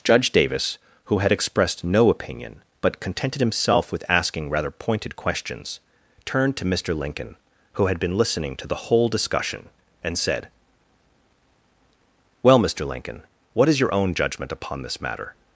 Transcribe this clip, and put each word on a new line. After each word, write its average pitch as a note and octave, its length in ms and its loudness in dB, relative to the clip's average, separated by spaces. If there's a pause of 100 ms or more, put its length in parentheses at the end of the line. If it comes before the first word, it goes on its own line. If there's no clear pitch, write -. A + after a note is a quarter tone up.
Judge A#2+ 280 4
Davis, C2 480 2 (260)
who G#2 140 2
had F#2+ 120 0
expressed - 520 0
no G2+ 260 4
opinion, A#1+ 520 -4 (200)
but - 180 0
contented C3 400 -4
himself A2 520 2
with E2 180 -4
asking E2+ 400 0
rather D2+ 220 -2
pointed - 440 -4
questions, - 640 -6 (460)
turned C3+ 320 0
to - 80 -6
Mister F2+ 300 0
Lincoln, C#2 400 -8 (380)
who G#2 120 2
had F#2 140 0
been F2 180 0
listening D#2+ 380 -2
to - 120 -14
the - 220 -8
whole A#2 200 4
discussion, - 600 -4 (340)
and E2+ 140 -4
said:" B1 300 -2 (2000)
Well, B2+ 140 10
Mister G2 260 2
Lincoln, B1+ 420 -10 (280)
what C3 160 4
is C#3+ 100 2
your C3 140 2
own F#2+ 220 2
judgment C#2+ 360 -4
upon - 300 -8
this B1 180 -10
matter G#1+ 360 -8 (200)